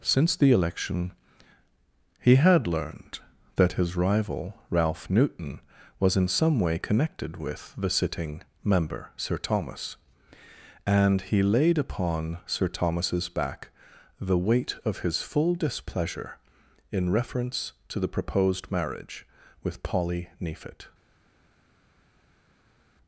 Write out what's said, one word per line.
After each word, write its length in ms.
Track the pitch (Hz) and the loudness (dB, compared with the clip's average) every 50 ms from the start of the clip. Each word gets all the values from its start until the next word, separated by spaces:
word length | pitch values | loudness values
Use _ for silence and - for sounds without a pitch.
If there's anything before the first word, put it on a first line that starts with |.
| - | 0
Since 320 | - - 131 156 165 - | 2 2 4 2 2 2
the 160 | - 139 139 | 4 6 6
election 600 | 123 95 87 85 - - - - 92 90 87 90 - _ _ _ _ _ - - _ _ _ _ _ _ _ _ _ _ _ _ _ _ | 6 6 4 0 -2 -6 -6 -4 -2 -4 -4 -4 -8 _ _ _ _ _ -20 -20 _ _ _ _ _ _ _ _ _ _ _ _ _ _
he 140 | - 123 127 | 6 6 6
had 320 | 131 147 185 180 160 110 | 8 8 6 6 4 2
learned 540 | 90 82 80 76 78 - - - - - - - - _ _ _ _ _ | 0 -2 -2 -4 -6 -10 -14 -16 -16 -18 -18 -18 -20 _ _ _ _ _
that 180 | - 90 87 - | 4 4 4 4
his 220 | - 90 87 87 | 0 0 0 2
rival, 600 | 90 90 95 101 110 104 98 71 - 80 95 104 - - _ | 0 2 2 2 2 0 -2 -4 -6 -6 -8 -10 -14 -6 _
Ralph 400 | 87 85 82 80 80 - - - | 2 2 2 2 0 -4 -4 0
Newton, 500 | 92 107 143 - - - 82 71 - - - _ - - - - _ _ | 4 4 4 2 0 -8 -10 -10 -10 -12 -14 _ -20 -20 -20 -20 _ _
was 180 | 95 95 90 | 0 2 4
in 100 | 98 92 | 2 2
some 320 | 90 - - 156 165 156 120 | 2 2 2 2 2 4 2
way 200 | 92 82 82 | 2 2 0
connected 580 | 82 - - 104 113 151 156 _ - - 78 82 | -2 0 0 2 2 2 0 _ -8 -8 -8 -8
with 380 | - 76 67 - - - - - | -6 -6 -6 -6 -8 -12 -14 -8
the 120 | - 98 92 | -4 -4 -2
sitting 520 | - - 92 82 - - 82 76 76 80 - _ _ _ - | 0 0 -2 -2 -2 -4 -6 -6 -8 -10 -14 _ _ _ 0
member, 480 | 104 101 90 82 76 69 53 - - _ | 2 2 2 2 0 -4 -10 -10 -14 _
Sir 200 | - - - 85 | -12 -6 -4 -4
Thomas, 600 | - - - 110 101 85 62 50 - - - - _ _ _ _ _ _ _ - - - - - - - - - - _ | -4 -2 -2 -2 -2 -2 -6 -10 -12 -12 -14 -14 _ _ _ _ _ _ _ -20 -20 -20 -20 -20 -20 -20 -20 -20 -6 _
and 360 | 101 101 101 101 98 98 95 - | 2 4 4 4 4 2 2 0
he 200 | - 110 98 98 | 0 2 2 4
laid 340 | 101 104 127 151 170 170 | 4 4 4 4 4 2
upon 640 | 156 135 - - - 90 87 82 80 80 80 85 87 - | 0 -2 -4 -4 -2 -2 0 0 -2 -2 -4 -6 -8 -8
Sir 220 | - - - 95 87 | -10 -4 -2 -2 -2
Thomas's 580 | - - 90 85 82 87 90 - - 90 - | 0 0 0 0 0 0 -2 -2 -2 -2 -4
back 440 | - _ 78 71 67 67 - - - _ _ - - - - - _ _ _ | -4 _ -4 -4 -4 -6 -10 -16 -20 _ _ -20 -20 -20 -20 -20 _ _ _
the 160 | 98 92 92 | 0 2 2
weight 400 | 90 90 104 117 123 - - - - _ | 2 4 2 2 2 0 -4 -10 -4 _
of 140 | 110 98 - | -4 -4 -2
his 220 | - 87 80 - | -4 -4 -4 -4
full 340 | - - - 147 156 175 180 | -8 -4 -2 0 0 0 0
displeasure 840 | 175 165 139 - - - - - 92 85 85 - - - - - _ _ _ _ _ _ _ _ _ _ _ - | -2 -4 -6 -6 -8 -12 -6 -4 -4 -4 -4 -4 -8 -12 -12 -14 _ _ _ _ _ _ _ _ _ _ _ -4
in 160 | 95 90 90 | -2 0 2
reference 640 | 92 113 123 - - 127 123 127 - - - - _ _ _ _ | 0 0 0 -2 -4 -4 -4 -4 -6 -8 -10 -10 _ _ _ _
to 100 | - 104 | -4 -4
the 100 | 95 87 | -4 -2
proposed 640 | - 104 90 - - 104 95 95 92 - - - | -2 -4 -4 -2 0 2 2 2 0 -2 -6 -4
marriage 560 | 95 90 80 73 60 50 50 - - - - _ _ _ - - _ _ _ | -4 -2 -2 -2 -6 -8 -12 -14 -16 -18 -18 _ _ _ -20 -20 _ _ _
with 180 | - - - | -6 -6 -4
Polly 480 | - - - 92 87 87 87 87 85 - - _ | -6 -2 -2 -2 -2 -2 -4 -4 -6 -8 -10 _
Neefit. 500 | 90 82 80 - - - - _ - - _ _ _ _ _ _ _ _ _ _ _ _ _ _ _ _ _ _ _ _ _ _ _ _ _ _ _ _ _ _ _ _ _ _ _ _ _ _ _ _ _ _ _ | -6 -6 -6 -8 -12 -18 -16 _ -20 -20 _ _ _ _ _ _ _ _ _ _ _ _ _ _ _ _ _ _ _ _ _ _ _ _ _ _ _ _ _ _ _ _ _ _ _ _ _ _ _ _ _ _ _